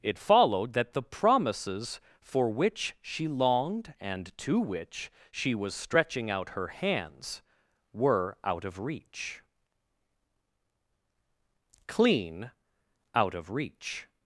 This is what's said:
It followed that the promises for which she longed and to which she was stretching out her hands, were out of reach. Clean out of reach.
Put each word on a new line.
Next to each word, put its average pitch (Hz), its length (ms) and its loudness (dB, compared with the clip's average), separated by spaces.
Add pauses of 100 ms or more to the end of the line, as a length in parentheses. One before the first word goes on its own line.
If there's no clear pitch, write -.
It 107 140 0
followed 123 560 4
that 120 200 0
the 139 100 -2
promises 120 960 0 (200)
for 127 300 0
which 143 520 -2
she - 260 -6
longed 139 720 0
and 92 400 -6
to 175 200 2
which 98 520 -6 (180)
she - 240 -2
was 101 220 -4
stretching 135 540 0
out 95 200 -4
her 92 180 -6
hands, 85 760 -6 (520)
were 101 500 2
out 92 200 -2
of 95 160 -8
reach. - 640 -10 (2500)
Clean 113 640 2 (640)
out 101 220 2
of 85 140 -8
reach. - 580 -8 (180)